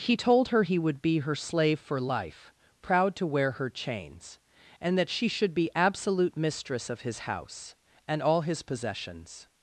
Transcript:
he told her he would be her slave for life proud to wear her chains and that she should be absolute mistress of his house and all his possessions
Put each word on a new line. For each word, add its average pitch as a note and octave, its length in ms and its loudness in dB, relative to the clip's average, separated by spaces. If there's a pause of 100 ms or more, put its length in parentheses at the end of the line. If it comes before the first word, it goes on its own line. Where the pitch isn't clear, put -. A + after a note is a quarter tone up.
he A#3+ 160 2
told B3 320 4
her A3 160 4
he F3+ 160 2
would D#3+ 220 0
be D#3+ 180 2
her D3 160 -2
slave D#3 420 2
for C#3+ 220 -4
life B2 540 -6 (280)
proud F#3 360 2
to F#3 100 -2
wear C#3 240 2
her C3 180 -4
chains F2 720 -10 (400)
and F#3 180 0
that F3 120 2
she - 180 -2
should G3 260 0
be D#3+ 220 2
absolute F3+ 640 2
mistress D3+ 520 -2
of A#2+ 120 -6
his A#2+ 260 -6
house - 480 -8 (320)
and D3+ 160 -2
all D#3+ 200 4
his D#3 200 -4
possessions G2 840 -8 (140)